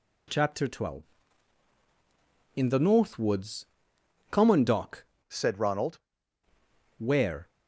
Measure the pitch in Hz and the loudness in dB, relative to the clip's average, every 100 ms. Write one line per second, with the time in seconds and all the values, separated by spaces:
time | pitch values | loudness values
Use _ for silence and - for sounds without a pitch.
0 | _ _ - 147 147 - 139 - 95 71 | _ _ -8 -2 -2 -2 -6 -4 -8 -8
1 | - _ _ _ _ _ _ _ _ _ | -18 _ _ _ _ _ _ _ _ _
2 | _ _ _ _ _ - 131 131 170 226 | _ _ _ _ _ -4 0 2 4 4
3 | 214 - 107 101 101 - - _ _ _ | 2 -2 -2 -2 -4 -16 -18 _ _ _
4 | _ _ _ - 226 180 120 104 - - | _ _ _ 2 4 6 4 0 -4 -18
5 | _ _ _ - 123 98 104 98 139 - | _ _ _ -4 -4 -2 -2 -2 -6 -8
6 | _ _ _ _ _ _ _ _ _ _ | _ _ _ _ _ _ _ _ _ _
7 | 113 143 101 76 - _ | -2 0 0 -4 -14 _